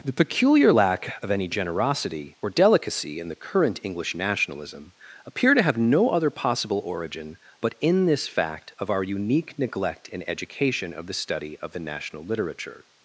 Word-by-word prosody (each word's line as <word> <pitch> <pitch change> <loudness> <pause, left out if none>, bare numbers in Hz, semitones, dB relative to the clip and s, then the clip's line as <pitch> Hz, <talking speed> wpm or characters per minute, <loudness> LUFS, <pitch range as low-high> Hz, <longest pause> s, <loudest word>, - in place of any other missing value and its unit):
The 135 -2 -4
peculiar 265 - +6
lack 95 -2 +2
of 100 - -8
any 95 -3 -1
generosity 85 - -2
or - - -3
delicacy 75 - +3
in 85 0 -8
the 80 - -9
current - - 0
English 85 -4 -5
nationalism 75 -6 -3 0.3
appear 260 +3 +4
to 250 - +6
have 150 - +1
no 115 +1 +4
other 160 -3 +2
possible 120 -6 -1
origin 80 -1 -8 0.2
but 115 -1 -2
in 180 +5 +3
this 150 -6 +2
fact 80 0 -4
of - - -5
our 95 -2 +1
unique 105 - -2
neglect 130 -4 -4
in - - -10
education 130 -11 -2
of 85 0 -11
the 95 - -8
study 75 -4 -4
of - - -9
the 90 - -8
national 75 -2 -8
literature. - - -6
100 Hz, 170 wpm, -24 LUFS, -, 0.3 s, peculiar